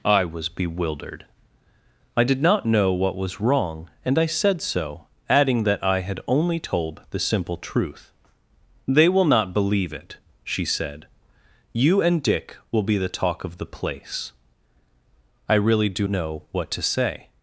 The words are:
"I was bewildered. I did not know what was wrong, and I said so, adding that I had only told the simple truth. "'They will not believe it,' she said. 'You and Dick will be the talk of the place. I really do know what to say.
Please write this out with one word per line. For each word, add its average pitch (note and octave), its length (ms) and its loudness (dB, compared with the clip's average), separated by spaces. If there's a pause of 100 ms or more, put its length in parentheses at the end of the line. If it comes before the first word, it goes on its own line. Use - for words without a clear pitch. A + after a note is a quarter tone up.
"I G#2 220 4
was E2 240 -6
bewildered. D#2+ 760 -4 (920)
I A#2+ 60 4
did C3 180 2
not F3+ 240 2
know G#2+ 260 4
what F#2 240 0
was F#2+ 240 -6
wrong, F#2 500 -2 (140)
and C3 140 2
I D#3+ 80 2
said F3+ 360 0
so, D2+ 460 -6 (220)
adding C3 340 4
that G2+ 200 0
I F#2+ 180 2
had F#2+ 260 -4
only E3+ 320 0
told E2 420 -4 (100)
the F#2+ 80 -4
simple F2+ 380 -2
truth. - 540 -4 (760)
"'They D3+ 220 6
will F#3 160 4
not A2 280 2
believe G2+ 400 0
it,' - 240 -14 (260)
she - 220 -4
said. D2+ 420 -6 (680)
'You D#3+ 280 2
and E3+ 200 2
Dick - 360 -2 (140)
will A2 120 2
be G#2 140 2
the F#2+ 100 0
talk - 360 -2
of F2 140 -8
the - 80 -6
place. - 680 -8 (1120)
I A2 80 4
really G#2+ 340 2
do G2 200 -2
know D#2+ 420 -4
what F2 220 -4
to F2+ 100 -6
say. G2 460 -4 (140)